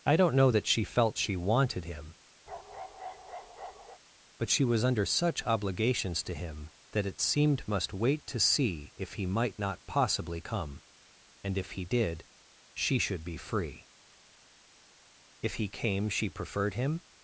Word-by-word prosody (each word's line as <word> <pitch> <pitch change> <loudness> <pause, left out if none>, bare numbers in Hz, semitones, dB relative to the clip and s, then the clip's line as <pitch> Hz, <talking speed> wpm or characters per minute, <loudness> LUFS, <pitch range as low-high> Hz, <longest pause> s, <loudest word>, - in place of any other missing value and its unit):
I 145 - +5
don't 175 -4 +5
know 135 -1 +7
that 110 -4 +3
she 110 - +4
felt 115 -1 +1
she 100 - +1
wanted 105 +1 +1
him, 80 -1 -11 2.2
but - - -3
she - - +5
was 120 -2 +2
under 120 -5 +2
such 170 - +1
obligations 100 - 0
to - - -6
him 75 -1 -9 0.2
that 105 -2 0
it 95 - -7
seemed 145 -2 +3
must 100 -5 -1
wait 130 +10 0
to 120 - -5
see 95 - +3
if - - -8
he 100 - -3
might 105 +3 -1
not 100 -2 -4
possibly 85 0 0
come, 70 -4 -6 0.6
and 100 -1 -3
if 95 0 -4
he 95 - -6
did 90 -6 -1 0.5
she 135 - +2
should 95 -9 -1
be 85 -1 -7
free." - - -5 1.5
"If - - -2
he 105 - -2
came, 100 0 -2
she 105 - 0
preferred 100 -1 -3
him?" 145 +8 -1
105 Hz, 155 wpm, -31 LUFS, 90-125 Hz, 2.2 s, know